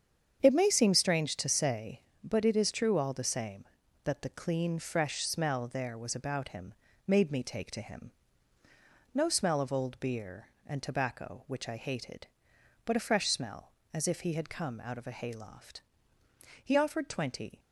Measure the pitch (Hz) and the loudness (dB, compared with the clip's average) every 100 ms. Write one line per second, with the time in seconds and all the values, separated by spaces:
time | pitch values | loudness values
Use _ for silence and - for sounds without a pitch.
0 | _ _ _ _ 269 277 403 - 214 180 | _ _ _ _ 8 8 6 6 6 6
1 | - 165 156 - 139 - 147 113 110 - | 4 2 0 -2 -2 2 2 0 -6 -14
2 | _ _ - 220 220 214 202 - 226 185 | _ _ 0 4 4 4 2 2 2 2
3 | 135 131 123 131 110 98 - _ _ _ | 2 -2 -2 -2 -4 -10 -20 _ _ _
4 | - 139 135 - - 165 170 165 - 170 | -4 -4 -6 -6 -2 0 0 -2 -2 0
5 | 151 - - - 156 131 120 131 127 113 | 0 -2 -4 -2 0 0 -2 -4 -6 -6
6 | 117 - 139 143 131 95 90 - _ _ | -6 -6 -4 -4 -6 -10 -12 -16 _ _
7 | - 196 170 143 123 110 92 - - 80 | 4 4 4 0 -4 -8 -8 -10 -10 -12
8 | - _ _ _ _ _ _ - _ - | -14 _ _ _ _ _ _ -20 _ -20
9 | _ 254 320 - 185 147 135 135 131 - | _ 0 2 2 2 2 2 0 -2 -2
10 | 131 120 98 92 - _ - 143 - 139 | -2 -2 -6 -12 -16 _ -8 -6 -4 -2
11 | 127 - - 123 - 131 - 113 - 127 | -2 -4 -12 -12 -8 -8 -6 -8 -6 -6
12 | - - - _ _ _ _ _ - 233 | -8 -16 -18 _ _ _ _ _ -2 -2
13 | - 214 - - 117 101 - _ _ 160 | 2 2 2 -2 -4 -10 -18 _ _ -4
14 | 180 165 175 156 156 - 160 110 110 120 | -2 -2 -2 -4 -6 -6 -6 -6 -8 -8
15 | 123 117 120 113 107 123 - - _ _ | -8 -8 -8 -8 -14 -18 -20 -20 _ _
16 | _ _ _ _ - - - 277 294 320 | _ _ _ _ -20 -20 2 2 4 -2
17 | 285 - 143 - 110 - _ | -6 -4 -4 -4 -12 -12 _